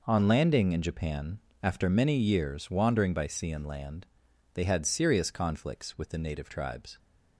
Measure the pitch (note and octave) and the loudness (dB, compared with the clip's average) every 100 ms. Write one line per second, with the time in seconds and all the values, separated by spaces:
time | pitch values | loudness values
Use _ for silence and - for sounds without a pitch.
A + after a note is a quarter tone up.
0 | - A2 G2+ A#2 E3 C#3+ F#2+ E2+ E2+ - | 2 4 6 6 6 4 4 2 -2 -2
1 | E2 D2 D2 G#2 _ _ F#2+ - F#2 G2 | -4 -4 -6 -10 _ _ -4 0 2 4
2 | C#3+ C#3+ G#2 G2 C#2+ C#2+ - F#2 A2+ A2+ | 2 2 2 2 0 -6 -4 0 2 4
3 | F#2+ E2 D2 - E2+ D#2 D2 C#2+ C#2+ D#2+ | 2 0 -4 -6 -6 -6 -8 -8 -10 -12
4 | - _ _ _ _ - F#2+ F2+ D2 - | -16 _ _ _ _ -4 0 0 -2 -2
5 | E3 G#2+ D#2+ - E2+ D#2 D2 - - - | 2 2 0 -2 -4 -2 -8 -10 -14 -10
6 | D#2 E2 D#2+ D2 C#2+ - C2+ B1 - - | -8 -6 -6 -6 -8 -8 -8 -8 -14 -20
7 | _ _ _ | _ _ _